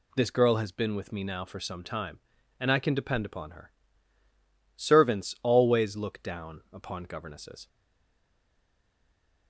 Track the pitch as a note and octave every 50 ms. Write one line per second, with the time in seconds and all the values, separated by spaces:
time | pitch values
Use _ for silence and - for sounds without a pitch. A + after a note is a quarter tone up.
0 | _ _ _ C3 B2 - - B2+ B2 A#2+ A2+ A2 A2 G2+ - - A#2 A2 G#2+ G2+
1 | F#2+ - A2 G2+ F#2+ G2 F#2+ F2+ F#2 - - F#2+ - - F#2+ F2+ F2+ - A#2+ A2
2 | G2 E2+ - - _ _ _ _ _ _ _ _ B2+ C3 C3+ C#3 - D#3+ C#3 C3+
3 | A#2 - C#3 A#2 G#2 F#2+ - F#2 - F2 F2+ - - - _ _ _ _ _ _
4 | _ _ _ _ _ _ _ _ _ _ _ _ _ _ _ - - - D3+ D#3
5 | D3+ A#2+ A2 G2 F#2 - - _ - A#2+ A#2+ B2 B2 A#2+ A#2+ A#2 A2 G2+ G#2 G#2
6 | G#2 G2 - - - G2+ F2 F2 E2 D#2+ E2 D2+ _ _ - F#2+ - - G2 F2+
7 | F2 E2+ F2 D#2 D#2+ D#2+ D2 - - - - - - _ _ _ _ _ _ _
8 | _ _ _ _ _ _ _ _ _ _ _ _ _ _ _ _ _ _ _ _
9 | _ _ _ _ _ _ _ _ _